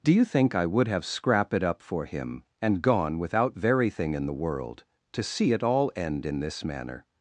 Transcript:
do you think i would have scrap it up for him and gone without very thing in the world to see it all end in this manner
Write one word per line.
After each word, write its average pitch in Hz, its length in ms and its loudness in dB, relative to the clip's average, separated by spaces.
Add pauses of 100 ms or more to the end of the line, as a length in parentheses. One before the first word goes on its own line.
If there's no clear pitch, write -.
do 151 80 4
you 220 140 6
think 131 300 2
i 87 100 2
would 107 220 2
have 95 180 -2
scrap - 480 0
it 95 100 0
up 85 200 -2
for 80 220 -6
him 64 380 -8 (160)
and 104 220 2
gone 82 380 2
without 110 340 0
very 113 380 2
thing 78 240 -2
in 71 140 -2
the 71 80 -4
world 67 500 -6 (300)
to 113 100 -4
see 151 300 0
it 110 100 -2
all 131 320 0
end 78 280 -4
in 73 160 -4
this 76 240 -6
manner 64 440 -8 (140)